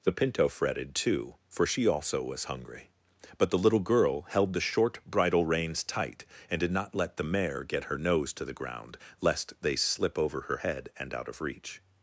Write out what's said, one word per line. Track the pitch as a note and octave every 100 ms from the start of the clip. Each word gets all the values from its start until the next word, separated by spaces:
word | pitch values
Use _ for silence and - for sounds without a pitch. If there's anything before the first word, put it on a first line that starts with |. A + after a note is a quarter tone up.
The | -
pinto | - C3+ - D2
fretted, | - C#2 C2+ C2+
too, | - B2+ D#2+ - - _
for | -
she | E2+ - A2
also | D2 - C#2
was | B1+ C2
hungry. | - C2 A#1+ A#1+ - _ _ _ - -
But | F#2+
the | F#2
little | G#2 G#2+
girl | F2 A#2+ D#2+ C#2+
held | - F#2+ G2
the | F2+
short | - - A#2 -
bridle | - G2+ F2+ E2+
reins | E2 E2 E2 D#2+
tight | - - C#2 - - - -
and | E2+
did | F2
not | F#2 G2+
let | G2 E2+ -
the |
mare | D#2 F#2+ F2 C2+
get | C2+ C#2+
her | - C#2+
nose | E2 E2 C#2
to | -
the | C2+
ground | - C2 A#1+ A1+ - - -
lest | E2+ D2+ - -
they | D#2
slip | C2+ - - F#2 -
over | D#2 D2
her | -
head | C#2+ F#2 C#2 C2 -
and | C#2
out | B1 B1
of | -
reach. | D2+ - - - _ _